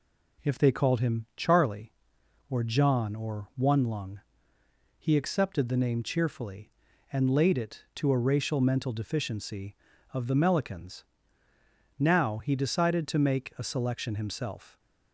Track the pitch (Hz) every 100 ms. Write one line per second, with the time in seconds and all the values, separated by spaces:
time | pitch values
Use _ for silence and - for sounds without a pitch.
0 | _ _ _ _ 147 131 143 127 135 123
1 | 123 113 110 - - 175 131 104 110 _
2 | _ _ _ _ _ 127 117 117 143 127
3 | 107 110 113 107 101 - 131 143 120 107
4 | 95 98 _ _ _ _ _ _ _ _
5 | - 147 - - 190 - 120 127 123 117
6 | - 165 165 - 110 98 104 _ _ _
7 | _ 139 131 135 175 143 107 - _ -
8 | 143 127 123 139 - 143 131 131 131 113
9 | 110 156 - 107 - 101 98 _ _ _
10 | _ 131 120 135 180 170 - 87 87 -
11 | _ _ _ _ _ _ _ _ _ -
12 | 147 175 123 110 135 135 139 - 170 170
13 | 156 151 143 135 - - - 131 123 120
14 | - 104 104 - 113 95 - _ _ _
15 | _